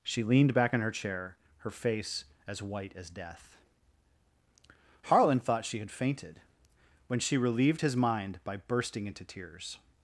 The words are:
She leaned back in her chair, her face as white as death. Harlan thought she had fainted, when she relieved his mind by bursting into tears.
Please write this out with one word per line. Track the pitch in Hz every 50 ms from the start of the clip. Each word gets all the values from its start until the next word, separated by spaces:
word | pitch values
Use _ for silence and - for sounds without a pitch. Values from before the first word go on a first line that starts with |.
| _
She | - - 120 113
leaned | 107 123 135 143 139 117
back | 127 123 120
in | - 117
her | 110 110
chair, | 107 - - 101 95 92 92 92 95 _ _ _ _ _
her | - 113
face | - - - 120 110 107 101 - - - - - _ _ _
as | - 104 -
white | 104 98 101 101 98 95 -
as | 92 87 82
death. | 85 95 87 85 85 - - - - - _ _ _ _ _ _ _ _ _ _ _ _ _ _ _ _ _ _ _ _ _ - - _ _ _ _ _ -
Harlan | - 165 226 247 160 135 123
thought | - - 117 113 107
she | - - 110
had | 104 98
fainted, | - - 127 131 143 - - 80 80 - _ _ _ _ _ _ _ _ _ _ _ _ _ _
when | 127 120
she | - - 147 131
relieved | 120 123 113 117 131 147 160 160
his | - 147 123
mind | 123 123 117 113 107 95 95 92 -
by | _ 101 98
bursting | 98 - - 123 123 117 - - 113 101
into | 104 90 - 92
tears. | - - 98 90 82 80 82 - - - - _ _ _ _